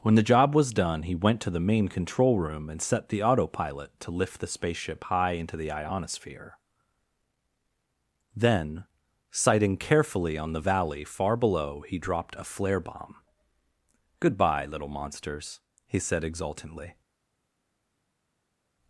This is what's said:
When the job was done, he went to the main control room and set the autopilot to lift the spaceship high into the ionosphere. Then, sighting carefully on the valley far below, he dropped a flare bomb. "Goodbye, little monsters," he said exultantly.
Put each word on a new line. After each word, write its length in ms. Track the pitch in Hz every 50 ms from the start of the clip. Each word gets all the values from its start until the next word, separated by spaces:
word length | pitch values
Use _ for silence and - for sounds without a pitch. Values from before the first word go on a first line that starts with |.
When 140 | - 110 110
the 80 | 110 107
job 320 | 117 123 120 113 143 143
was 180 | 151 147 123 110
done, 300 | 107 92 85 82 78 76
he 100 | 85 90
went 280 | 82 95 104 117 110
to 100 | - 101
the 80 | 85 82
main 280 | 85 98 113 110 101
control 520 | 92 - 95 87 - - - 127 131 120 98
room 300 | 85 76 78 76 76 76
and 120 | 78 82
set 280 | - - 120 - - -
the 120 | 110 101
autopilot 800 | 104 117 131 120 85 78 - - 85 73 69 71 71 - _ _
to 120 | - -
lift 280 | 85 90 92 - - -
the 80 | -
spaceship 560 | 87 - - - 87 82 - - - 80 - -
high 280 | - 92 90 90 90
into 260 | 87 85 82 82 -
the 120 | 80 78 78
ionosphere. 880 | 76 78 76 76 92 95 - - - - - - 67 - - - - _ _ _ _ _ _ _ _ _ _ _ _ _ _ _ _ _ _ _ _ _ _ _ _ _ _ _ _ _ _ _ _ _ _ _ _
Then, 520 | 110 113 120 113 90 78 76 76 78 95 _ _ _ _ _ _ _ _ _
sighting 460 | - - - 127 113 107 104 98 95
carefully 640 | 92 - - 151 151 147 - - 98 87 82 76
on 160 | 78 78 80 80
the 80 | 80
valley 440 | 76 95 95 95 87 78 73 73 73
far 320 | - - - 95 101 117
below, 480 | 120 123 110 92 80 73 71 73 73 -
he 100 | - 95
dropped 380 | 85 - 90 87 82 80 - -
a 80 | - 90
flare 360 | - - - 98 95 98 92
bomb. 360 | 80 - - - - - - - _ _ _ _ _ _ _ _ _ _ _ _ _ _ _ _ _ _ _ _
"Goodbye, 460 | - 165 104 95 95 82 76 71 69
little 240 | 71 78 76 73 71
monsters," 720 | 73 73 71 71 73 - - 76 73 76 - - - - _ _ _ _ _
he 140 | _ - 95
said 240 | - - 90 82 80
exultantly. 720 | 80 80 80 80 76 76 - - - 80 76 73 87 - _ _ _ _ _ _ _ _ _ _ _ _ _ _ _ _ _ _ _ _ _ _ _ _ _ _ _ _ _ _ _ _ _ _ _ _ _ _